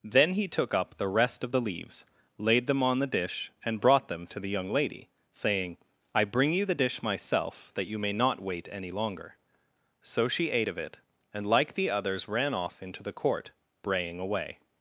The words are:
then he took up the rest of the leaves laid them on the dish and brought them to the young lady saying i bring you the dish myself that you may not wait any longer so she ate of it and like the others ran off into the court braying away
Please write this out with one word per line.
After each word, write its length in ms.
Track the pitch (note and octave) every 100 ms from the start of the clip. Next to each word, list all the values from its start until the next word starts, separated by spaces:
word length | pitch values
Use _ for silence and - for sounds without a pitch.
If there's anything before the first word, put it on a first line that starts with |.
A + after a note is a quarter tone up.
then 300 | G#2+ A#2+ D#3+
he 140 | F#3 F#3+
took 260 | - B2+
up 240 | G2 F2+ -
the 100 | G2
rest 360 | G2+ A#2+ -
of 100 | B2
the 80 | B2+
leaves 460 | A#2 E2+ E2 - - _ _ -
laid 300 | A2 A#2+ B2
them 140 | C3+
on 180 | B2+ B2+
the 60 | C#3
dish 460 | G#2+ F2+ - - _
and 180 | A#2 A2
brought 260 | B2 C3+ -
them 180 | E2+ F2
to 120 | G#2+
the 100 | G2
young 220 | G2 F#2
lady 380 | B2+ C3+ - - _ _
saying 460 | - A2 G2+ F2+ E2 _ _ _
i 100 | G#2+
bring 300 | G#2 A#2 C#3+
you 100 | F3
the 100 | G3
dish 300 | E3+ B2+ -
myself 720 | A2+ F#2+ - A2 - - -
that 140 | - F#2+
you 100 | G#2+
may 140 | G#2
not 280 | G#2 B2+ A2+
wait 280 | F#2+ F2 E2+
any 220 | G2 F2+
longer 420 | F#2 A2 F2 - - _ _ _ _ _ _
so 280 | - - A#2+
she 220 | - E3
ate 180 | A#2+ G#2
of 100 | E2+
it 220 | D#2 - _ _ _
and 140 | G#2 G#2
like 260 | A#2 D3+
the 160 | - F#3+
others 380 | G#2 G2 F#2+ -
ran 260 | A2 C#3
off 300 | C3 F2 -
into 180 | F#2 -
the 120 | G#2
court 360 | - D3 F#2+ - _ _ _
braying 380 | G2 F#2+ F2 F2
away 400 | F#2+ G2+ D2+ - _ _